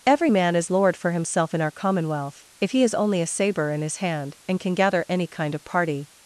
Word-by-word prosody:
Every 290 +3 +5
man 180 -5 +4
is 170 +1 +1
lord 185 -1 +4
for 175 - -2
himself 165 0 -1
in 170 - 0
our 155 -1 0
Commonwealth, 155 -7 -3 0.2
if 200 - 0
he 260 0 +4
has 230 -4 +4
only 205 -5 +1
a - - -3
sabre 180 -6 0
in 150 0 -3
his 155 0 -3
hand 155 -7 -4
and 185 0 -1
can 185 -2 -2
gather 190 -2 +2
any 180 -1 0
kind 155 -2 -5
of 155 - -8
party. 155 -5 -2
175 Hz, 240 wpm, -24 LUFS, 155-195 Hz, 0.2 s, Every